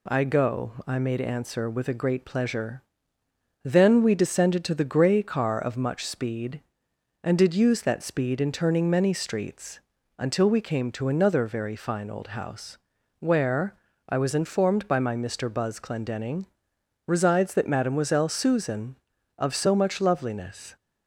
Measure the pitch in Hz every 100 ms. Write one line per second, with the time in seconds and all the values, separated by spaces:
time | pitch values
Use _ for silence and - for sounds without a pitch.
0 | - 131 139 143 127 123 123 123 - 131
1 | 131 127 127 123 120 - 113 113 127 120
2 | 135 127 - 131 120 117 110 131 _ _
3 | _ _ _ _ _ _ 135 160 196 233
4 | 226 185 180 - 180 180 - 160 139 151
5 | 175 208 202 - 113 110 123 117 123 -
6 | - - 120 113 120 147 _ _ _ _
7 | _ _ 175 175 185 175 233 233 - 117
8 | - - 123 127 143 143 165 165 170 175
9 | 196 180 - 107 101 - - - _ _
10 | _ - 131 151 196 226 - 143 123 -
11 | 135 147 196 160 113 113 107 107 - 107
12 | 104 107 104 110 92 110 - - _ _
13 | _ _ 160 165 131 131 196 _ _ _
14 | - 131 135 147 160 - 185 208 202 131
15 | 127 117 120 - 120 113 113 110 - 113
16 | 113 110 110 165 190 _ _ _ _ _
17 | - 170 180 175 190 - - 139 127 139
18 | 151 151 156 - 262 247 - 107 117 131
19 | _ _ _ - 143 - 196 196 196 -
20 | 190 175 123 104 90 - - - _ _